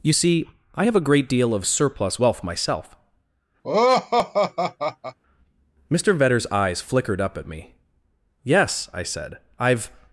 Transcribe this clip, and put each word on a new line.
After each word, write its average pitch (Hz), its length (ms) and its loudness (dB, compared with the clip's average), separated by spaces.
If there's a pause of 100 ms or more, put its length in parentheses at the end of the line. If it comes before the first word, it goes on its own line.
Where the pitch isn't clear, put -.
You 156 120 2
see 170 360 0 (280)
I 180 100 0
have 226 120 2
a 180 60 4
great 139 260 2
deal 123 260 2
of 98 120 -4
surplus 113 560 -2
wealth 117 240 2
myself" 87 520 -6 (3000)
Mister 175 240 2
Vedder's 127 340 2
eyes 98 320 0
flickered 117 400 -2
up 95 180 -4
at - 120 -12
me. 78 260 -18 (720)
"Yes," 151 480 0
I 90 100 -8
said. - 360 -10 (200)
"I've 120 320 0 (220)